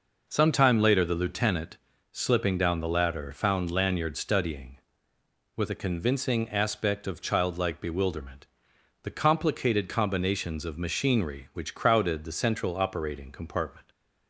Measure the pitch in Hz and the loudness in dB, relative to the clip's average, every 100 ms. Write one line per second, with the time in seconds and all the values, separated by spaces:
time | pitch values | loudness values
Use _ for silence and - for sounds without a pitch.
0 | _ _ _ - 156 143 135 113 107 95 | _ _ _ 2 2 6 6 6 6 6
1 | 85 87 90 - 117 87 80 - _ _ | 4 2 0 0 0 0 -4 -14 _ _
2 | _ - - 120 101 90 90 85 82 85 | _ -8 0 2 2 2 2 2 0 0
3 | 87 80 71 - 104 98 87 87 95 90 | 0 -2 -10 -2 0 0 0 0 0 0
4 | 82 - - 101 85 71 65 65 _ _ | -2 -6 -2 0 0 -6 -12 -18 _ _
5 | _ _ _ _ _ - 101 98 95 87 | _ _ _ _ _ -6 -4 -2 -4 0
6 | 104 135 - 117 113 104 107 - 104 101 | 0 0 -2 -2 -2 -2 -2 0 -2 -2
7 | - 85 - 98 90 87 87 80 87 85 | -6 -8 -2 0 0 0 -2 -2 -4 0
8 | 95 76 67 69 - _ _ _ _ _ | -2 -2 -10 -16 -20 _ _ _ _ _
9 | - - 151 160 165 - 127 104 95 - | -10 0 2 2 0 0 0 0 0 -2
10 | 104 92 92 98 87 80 82 78 85 - | 0 0 0 -2 -4 -4 -6 -4 -4 -2
11 | 139 120 80 69 67 - 78 - 123 113 | 0 2 0 -6 -10 -8 -8 0 4 4
12 | 90 80 80 - 117 110 98 87 95 87 | 2 -2 -4 -2 -2 0 -4 0 -2 0
13 | 78 71 67 - 82 90 78 - _ _ | -4 -6 -12 -12 -6 -4 -4 -8 _ _
14 | _ _ | _ _